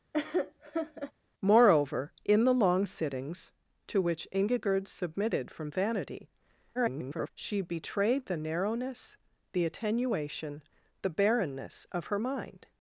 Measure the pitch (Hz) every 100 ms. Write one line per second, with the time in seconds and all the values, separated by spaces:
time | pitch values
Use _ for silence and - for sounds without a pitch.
0 | _ 302 - - - _ - 330 320 -
1 | 190 _ _ _ 190 220 240 156 143 131
2 | 143 _ - 208 247 254 190 180 202 -
3 | 151 131 135 175 - _ _ _ - 208
4 | 175 165 - 196 208 247 214 196 196 -
5 | 170 175 220 175 127 - 151 185 208 226
6 | 143 - - _ _ _ _ 247 240 131
7 | 131 - - - - 202 175 165 - -
8 | 208 269 - 165 156 165 202 233 254 247
9 | - - _ _ _ 180 165 - 214 233
10 | 254 185 147 - 151 147 _ _ _ _
11 | 190 156 202 240 156 135 107 - - 175
12 | - 202 240 269 - - - _